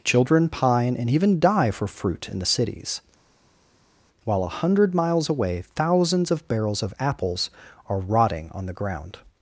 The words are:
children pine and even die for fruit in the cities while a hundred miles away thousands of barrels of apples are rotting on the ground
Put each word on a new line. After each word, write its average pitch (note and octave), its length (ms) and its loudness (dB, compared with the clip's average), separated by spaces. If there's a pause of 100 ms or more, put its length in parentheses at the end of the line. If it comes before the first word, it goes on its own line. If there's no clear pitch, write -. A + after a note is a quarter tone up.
children D#3+ 460 4
pine B2 460 0
and A#2+ 140 -2
even F3 300 2
die E3+ 300 4
for G2+ 180 -4
fruit - 420 -4
in G2 100 -6
the F#2 60 -6
cities - 580 -2 (1200)
while G2 180 0
a F2 140 -6
hundred G3 360 2
miles E3+ 340 0
away F#2 360 -2 (120)
thousands F3 560 2
of D#3+ 160 -2
barrels A2 360 -2
of G2 160 -6
apples F#2 500 -2 (400)
are G2 100 0
rotting F#2 540 0
on F#2+ 140 -8
the F#2 60 -8
ground F#2 440 -6 (240)